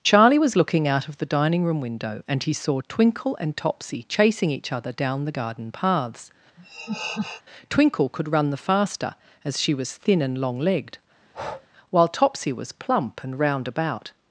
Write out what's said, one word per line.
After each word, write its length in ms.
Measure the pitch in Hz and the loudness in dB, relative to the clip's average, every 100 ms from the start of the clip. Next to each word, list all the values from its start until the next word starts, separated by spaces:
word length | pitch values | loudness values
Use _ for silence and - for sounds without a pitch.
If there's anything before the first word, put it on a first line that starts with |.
Charlie 360 | - 208 226 294 | 6 8 8 6
was 160 | 302 | 4
looking 320 | 190 160 165 151 | 4 4 2 2
out 200 | 139 156 | 2 -2
of 120 | 143 | -8
the 80 | 147 | -2
dining 360 | 147 151 170 | 2 2 2
room 160 | 170 160 | 0 -2
window, 440 | 123 113 113 107 - | -4 -6 -6 -8 -4
and 140 | 139 | -2
he 120 | - | -2
saw 280 | 147 - 135 - | -2 -2 -2 -4
Twinkle 500 | - 226 226 269 - | 2 2 2 -6 -4
and 160 | 156 | -6
Topsy 460 | 151 160 - - 123 | -2 -4 -4 -8 -10
chasing 480 | - - 214 214 170 | -4 4 4 4 0
each 220 | 135 - | -2 -4
other 200 | 127 131 | -6 -6
down 340 | - 135 135 | -2 -2 -2
the 60 | 147 | -4
garden 420 | 143 113 113 113 | -4 -6 -6 -10
paths. 580 | - 190 175 123 - - _ _ - 180 - - - - - - - - - - | -2 0 0 -2 -10 -20 _ _ -20 -20 -18 -10 -8 -8 -8 -8 -10 -20 -20 -4
Twinkle 400 | - 294 - 135 | 2 2 2 -2
could 240 | - 151 | -2 -2
run 180 | 156 147 | 0 0
the 60 | 139 | -2
faster, 580 | - 196 202 - 113 - _ _ | 0 0 0 -4 -8 -8 _ _
as 160 | 147 139 | -8 -4
she 140 | - | -2
was 240 | 135 127 - | -2 -4 -4
thin 240 | - 185 | 2 2
and 160 | 135 131 | 2 -2
long 200 | 131 123 | -4 -2
legged, 400 | 170 175 - - _ _ _ - - - _ _ _ | -2 -2 -6 -20 _ _ _ -14 -12 -12 _ _ _
while 180 | 180 170 | 2 2
Topsy 460 | - 277 - 151 | 4 0 0 -6
was 200 | 117 120 | -6 -10
plump 500 | - - 247 117 - | -10 -2 0 0 -6
and 160 | 131 131 | -10 -2
round 280 | 147 139 123 | 0 0 -4
about. 440 | 120 160 113 - _ _ | -4 -4 -4 -10 _ _